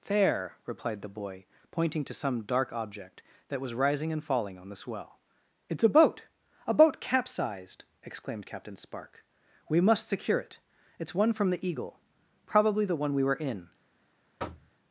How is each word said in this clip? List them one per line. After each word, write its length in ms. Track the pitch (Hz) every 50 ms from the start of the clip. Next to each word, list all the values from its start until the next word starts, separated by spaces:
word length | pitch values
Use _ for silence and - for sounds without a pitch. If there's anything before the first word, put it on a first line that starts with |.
| _
"There," 520 | - 202 208 202 165 123 98 92 90 - _ _
replied 380 | - 113 - - 123 110 104 107
the 120 | 101 98
boy, 300 | 107 101 98 95 95 98 _ _ _ _ _
pointing 340 | - 170 165 160 - 160 135
to 120 | - 120
some 280 | - - 139 127 117 107
dark 280 | 101 123 131 131 - 120
object 480 | 117 110 107 101 104 92 92 _ - _ _ - _ _ _
that 120 | 147 127
was 140 | 135 123 117
rising 360 | 120 135 143 147 139 151 160
and 120 | 160 156 151
falling 340 | - 135 123 107 101 92
on 120 | 92 92 98
the 60 | 101
swell. 440 | - - 127 113 101 85 - - _ _ _ _ _ _ _ _ _ _ _
"It's 140 | 170 - 226
a 60 | 214
boat! 340 | 220 302 330 - - - - _ _ _ _ _ _ _ -
A 80 | - 214
boat 260 | 196 311 311 - -
capsized!" 840 | - - 254 262 - - - - 147 117 104 95 92 - - - - _ _ _
exclaimed 460 | - 120 - - - - 120 107 95
Captain 300 | - - 98 - 107 101
Spark. 460 | - - _ - 95 87 - _ - _ _ _ _ _ _ _ _ _ -
"We 100 | 156 170
must 280 | 180 202 220 - -
secure 320 | - 202 190 - - 196 131
it. 180 | - - - - _ _ _ _ _ _ _
It's 160 | _ 170 - -
one 200 | 175 208 233 220
from 180 | - 208 185
the 120 | 180 - 185
Eagle. 360 | 185 160 127 104 90 - _ _ _ _ _ _ _ _ _ _
Probably 360 | - - 208 214 220 202 214 208
the 120 | 180 175
one 180 | 143 147 143 139
we 100 | 139 135
were 140 | 135 135
in." 320 | - 156 135 117 95 87 - _ _ _ _ _ _ _ _ _ _ _ _ _ _ - - - - _ _ _ _ _ _